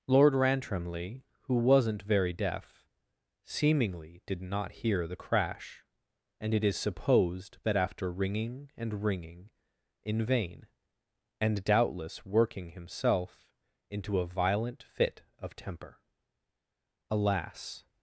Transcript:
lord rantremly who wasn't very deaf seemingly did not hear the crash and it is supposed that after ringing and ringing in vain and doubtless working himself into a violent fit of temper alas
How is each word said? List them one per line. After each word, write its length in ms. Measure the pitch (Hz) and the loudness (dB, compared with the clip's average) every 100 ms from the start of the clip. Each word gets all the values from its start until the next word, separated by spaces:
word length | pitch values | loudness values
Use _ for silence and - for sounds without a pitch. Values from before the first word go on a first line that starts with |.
| - | 4
lord 260 | 131 147 | 6 6
rantremly 880 | 135 131 135 - 95 87 85 90 131 _ _ | 6 2 2 -2 -4 -4 -4 -6 -8 _ _
who 140 | - | 0
wasn't 460 | 123 120 135 113 104 | 2 6 6 4 -2
very 320 | 98 104 90 | 2 2 2
deaf 540 | 87 98 92 - _ _ _ _ _ _ _ | 0 -2 -4 -10 _ _ _ _ _ _ _
seemingly 760 | - - 151 156 110 87 78 87 | -12 0 2 2 0 -4 -12 -18
did 160 | - 90 | -8 -6
not 300 | 92 101 98 | -2 -4 -4
hear 360 | - 113 95 82 | -4 0 0 0
the 80 | |
crash 680 | 90 - 110 87 - - - _ _ _ _ _ _ | -8 0 0 0 -6 -14 -20 _ _ _ _ _ _
and 140 | 110 | -2
it 100 | 107 | 2
is 140 | 104 - | 2 0
supposed 800 | 107 - - 123 90 92 95 - | -4 -4 2 4 4 -2 -12 -6
that 120 | 110 | -2
after 360 | 101 90 - 92 | 0 0 -2 -6
ringing 600 | 90 95 104 113 127 143 | -2 -2 -2 -4 -8 -16
and 280 | - 117 104 | -8 -6 -2
ringing 480 | 104 95 82 85 101 _ _ _ _ _ | -2 -2 -6 -16 -20 _ _ _ _ _
in 220 | 104 110 | -4 -2
vain 420 | 110 127 90 90 - _ _ _ _ _ _ _ | 0 0 -2 -10 -20 _ _ _ _ _ _ _
and 220 | 110 104 | 0 0
doubtless 640 | 98 107 120 87 80 - | 2 2 2 -2 -10 -12
working 460 | 95 107 117 - 87 | -2 2 2 -2 -12
himself 840 | 87 87 - 127 98 90 _ _ _ _ _ _ | -14 -14 -2 0 0 -2 _ _ _ _ _ _
into 300 | 104 - 98 | -8 -2 -2
a 60 | |
violent 580 | 90 90 90 104 120 127 | -2 0 0 0 -2 -8
fit 400 | - - 104 - _ _ | -20 -2 -2 -2 _ _
of 180 | 98 | -12
temper 440 | - - 87 76 - _ _ _ _ _ _ _ _ _ _ _ | -10 -10 -10 -14 -20 _ _ _ _ _ _ _ _ _ _ _
alas 720 | 107 101 95 - - - - _ _ | 0 2 0 -4 -12 -16 -16 _ _